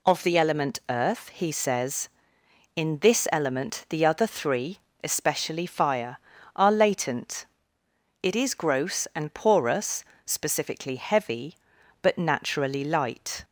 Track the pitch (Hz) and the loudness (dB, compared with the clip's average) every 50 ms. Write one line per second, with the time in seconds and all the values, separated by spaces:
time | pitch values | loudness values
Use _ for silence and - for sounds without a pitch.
0 | _ 185 180 170 - 185 170 170 160 156 151 151 143 143 - - _ - 123 120 | _ 4 2 4 2 2 4 4 4 4 2 0 -2 -2 -4 -6 _ -4 -2 0
1 | 123 175 226 - - - - - 185 160 147 - - 139 127 123 123 139 - - | 0 0 0 -2 -8 -20 -8 -6 -4 -4 -4 -4 -2 -2 0 0 -2 -4 -4 -6
2 | - - _ _ _ _ _ _ _ _ _ _ _ _ _ 170 160 160 156 143 | -8 -10 _ _ _ _ _ _ _ _ _ _ _ _ _ -4 -2 -2 -2 4
3 | 180 220 233 - - - - 156 147 131 127 127 135 - - - - _ - 156 | 4 4 4 4 0 0 0 0 0 0 -2 -2 -4 -6 -8 -12 -8 _ 0 4
4 | 160 156 160 - 226 214 - - - 151 131 123 127 160 202 _ _ _ _ _ | 4 4 4 2 0 -2 -2 -4 -2 0 0 0 -2 -6 -10 _ _ _ _ _
5 | - - - - _ 151 147 - - - 160 165 175 170 - - 170 143 135 123 | -6 -4 -4 0 _ 0 0 0 -4 -4 -4 -6 -6 -6 0 0 0 2 2 -2
6 | 117 120 135 - _ _ - - - - _ - 190 202 214 214 214 208 196 - | -4 -8 -12 -16 _ _ -20 -20 -20 -14 _ 4 4 4 6 6 4 4 4 0
7 | - - 123 120 - - - - - _ _ _ _ _ _ _ _ _ _ _ | -2 -4 -4 -4 -6 -8 -12 -12 -12 _ _ _ _ _ _ _ _ _ _ _
8 | _ _ _ _ - 185 180 226 269 254 - - - 160 135 131 143 190 - - | _ _ _ _ -4 -2 0 0 -2 -2 -2 -2 0 0 2 2 0 -2 -4 -6
9 | - - _ 165 151 151 _ - - 220 214 175 123 120 143 196 214 - - - | -6 -6 _ -6 -6 -6 _ 0 4 4 4 6 4 2 0 0 -2 -4 -6 -8
10 | - _ _ _ _ - - - - 147 - - 147 - - _ - 139 131 123 | -10 _ _ _ _ -6 -4 -4 -2 -2 -2 -2 -2 -4 -8 _ -6 -8 -8 -8
11 | - - 208 214 202 - 117 117 127 151 - _ _ _ _ _ _ _ _ _ | -2 0 0 0 2 0 -8 -6 -8 -12 -16 _ _ _ _ _ _ _ _ _
12 | - 143 - - 170 160 143 - - - - 151 139 135 135 139 139 147 165 156 | 0 0 2 2 0 0 0 0 0 -4 -2 -2 -2 -2 -2 -4 -4 0 0 0
13 | 135 117 - - _ - - - - _ | 0 -2 -6 -8 _ -10 -10 -10 -12 _